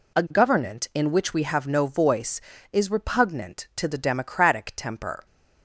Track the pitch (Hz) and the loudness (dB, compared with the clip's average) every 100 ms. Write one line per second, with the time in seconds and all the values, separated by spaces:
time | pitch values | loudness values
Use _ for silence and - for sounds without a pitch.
0 | _ - 170 - 247 220 101 110 - 147 | _ -4 0 2 4 4 0 -8 -6 -2
1 | 151 175 185 160 147 156 135 147 143 151 | 2 2 0 -2 0 -2 0 0 0 2
2 | 156 113 113 - - - _ 202 196 214 | 2 2 -4 -10 -14 -20 _ -2 0 -4
3 | - 240 220 143 90 - - - 165 143 | -2 2 2 0 -8 -14 -14 -6 -4 -2
4 | 135 127 127 - 175 117 - - 123 110 | -2 -2 -4 4 4 4 -6 -10 -10 -8
5 | 95 - _ _ _ _ | -8 -10 _ _ _ _